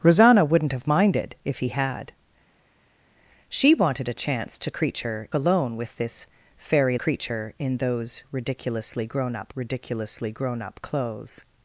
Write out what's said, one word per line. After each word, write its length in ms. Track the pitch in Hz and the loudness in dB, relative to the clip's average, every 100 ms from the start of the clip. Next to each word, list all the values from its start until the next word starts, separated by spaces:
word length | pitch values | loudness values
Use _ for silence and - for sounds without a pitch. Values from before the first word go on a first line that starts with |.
Rosanna 400 | 165 170 233 233 | 6 8 8 8
wouldn't 300 | 147 165 151 | 6 4 2
have 140 | 127 - | -2 0
minded 480 | 151 208 135 - - | 4 4 2 -4 -6
if 140 | - 135 | -6 -4
he 80 | 127 | -4
had. 440 | 120 135 123 - _ _ _ _ _ _ _ _ _ _ _ _ _ _ | -2 -4 -6 -12 _ _ _ _ _ _ _ _ _ _ _ _ _ _
She 240 | - 277 | 2 4
wanted 360 | 302 165 131 123 | 6 4 0 -6
a 60 | |
chance 440 | 120 - 123 - - | -4 -4 -4 -4 -4
to 120 | - | -4
creature 560 | - 151 - 117 110 107 | -2 -2 -2 -6 -6 -4
alone 440 | 151 147 185 127 113 | -2 2 2 0 -4
with 200 | 117 - | -8 -6
this 300 | 117 - - _ _ _ | -2 -2 -4 _ _ _
fairy 420 | - 151 131 123 | 0 2 4 2
creature 560 | - 139 - 113 107 - | -2 -2 -4 -6 -8 -6
in 180 | 139 127 | -4 0
those 480 | 127 120 113 - - | 0 -2 -2 -4 -4
ridiculously 760 | 135 120 127 127 113 - - 113 | -6 -6 -4 -4 -4 -4 -4 -4
grown 300 | 143 127 113 | -4 -4 -6
up 180 | - 135 | -8 -8
ridiculously 760 | 120 127 - 113 107 - 113 | -6 -6 -6 -6 -6 -6 -6
grown 300 | 110 135 120 | -4 -4 -4
up 180 | 104 - | -8 -12
clothes. 640 | - 147 120 110 - - _ _ | -6 -4 -4 -6 -10 -12 _ _